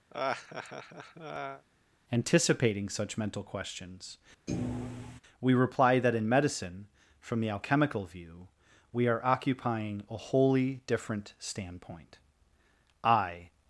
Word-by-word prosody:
Anticipating 120 Hz, -, +3 dB
such 105 Hz, +1 st, -5 dB
mental 105 Hz, -3 st, -5 dB
questions, 90 Hz, 0 st, -10 dB, 1.2 s
we 130 Hz, 0 st, +5 dB
reply 125 Hz, 0 st, +5 dB
that 120 Hz, -2 st, +3 dB
in 110 Hz, -1 st, -1 dB
medicine, 105 Hz, -8 st, +1 dB, 0.3 s
from 115 Hz, -2 st, -3 dB
the 110 Hz, -, -1 dB
alchemical 115 Hz, 0 st, +1 dB
view, 90 Hz, 0 st, -18 dB, 0.4 s
we 120 Hz, +1 st, +1 dB
are 115 Hz, 0 st, +1 dB
occupying 120 Hz, -5 st, -1 dB
a 115 Hz, -, -8 dB
wholly 130 Hz, +1 st, +2 dB
different 110 Hz, -3 st, -4 dB
standpoint; 90 Hz, -6 st, -11 dB, 0.9 s
i. 90 Hz, -6 st, +2 dB
115 Hz, 90 wpm, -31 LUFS, 100-130 Hz, 1.2 s, we